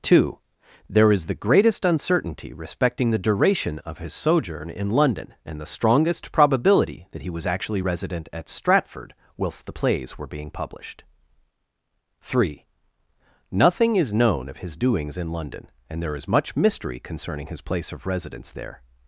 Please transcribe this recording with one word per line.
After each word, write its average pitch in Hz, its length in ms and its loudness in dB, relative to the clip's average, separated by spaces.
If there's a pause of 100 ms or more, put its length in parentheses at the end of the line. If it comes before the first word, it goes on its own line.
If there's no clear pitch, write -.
Two, 123 380 4 (500)
There 107 220 6
is 87 160 2
the 95 200 -4
greatest 208 380 4
uncertainty 160 640 0
respecting 113 600 0
the 104 140 0
duration 107 540 2
of 80 200 -10
his 82 140 -6
sojourn 85 560 -2
in 101 200 -4
London 120 460 0 (100)
and 78 160 -8
the - 160 -8
strongest 147 560 2
probability 139 800 2
that - 80 -8
he 80 80 -6
was 82 180 -4
actually 95 340 -2
resident 90 540 -4
at - 160 -8
Stratford - 640 -2 (240)
whilst 90 300 -2
the - 60 -10
plays 85 440 -2
were 73 100 -8
being 76 220 -8
published. - 540 -12 (1160)
Three, 92 440 0 (880)
Nothing 180 460 4
is 131 160 2
known 101 340 2
of 67 100 -12
his 80 200 -8
doings 82 400 0
in 85 140 -4
London, 69 380 -8 (200)
and 80 120 -6
there 78 140 -4
is 71 120 -10
much - 280 0
mystery 135 440 0
concerning 76 480 -8
his 82 140 -8
place 90 300 -4
of 78 160 -10
residence 87 440 -4
there. 57 300 -12 (260)